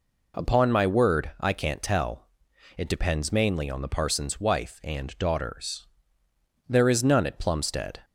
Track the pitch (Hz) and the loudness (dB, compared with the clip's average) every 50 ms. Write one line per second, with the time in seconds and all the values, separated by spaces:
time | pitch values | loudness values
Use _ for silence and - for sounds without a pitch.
0 | _ _ _ _ _ _ - - 85 - 113 123 127 123 117 104 101 95 95 117 | _ _ _ _ _ _ -10 -4 -2 2 4 4 4 4 4 4 2 4 4 4
1 | 123 101 82 76 71 - - - - 98 101 - - 78 69 - - - 104 87 | 4 4 4 2 -2 -4 -10 -4 -2 -2 -2 -2 -4 -4 -4 -4 -4 -2 0 0
2 | 69 60 58 - _ _ _ _ _ _ _ _ _ - _ - 90 - - - | 0 -2 -6 -12 _ _ _ _ _ _ _ _ _ -18 _ -8 -4 -4 -2 -2
3 | - 90 80 78 76 - 107 107 110 107 92 80 73 69 67 65 69 67 - - | 0 0 0 -2 -2 0 0 2 2 2 0 -2 -4 -4 -6 -6 -6 -6 -4 -2
4 | 78 71 - - 73 71 - - 101 107 95 67 58 - - - - - 78 69 | -2 -2 -2 -4 -4 -6 -8 -4 0 0 0 0 -4 -8 -16 -14 -10 -8 -8 -6
5 | 65 69 - _ 95 85 82 73 65 60 - - - - - - - _ _ _ | -8 -10 -8 _ -2 -2 -2 -2 -4 -8 -10 -12 -12 -12 -12 -12 -16 _ _ _
6 | _ _ _ _ _ _ _ _ _ _ _ _ _ - 120 123 123 127 123 117 | _ _ _ _ _ _ _ _ _ _ _ _ _ 2 4 4 6 6 4 4
7 | 123 135 143 123 87 69 - - - 90 82 78 - - - 65 50 50 - - | 4 4 4 4 2 0 -4 -4 -2 -2 0 0 -2 -4 -6 -6 -8 -8 -10 -16
8 | _ _ | _ _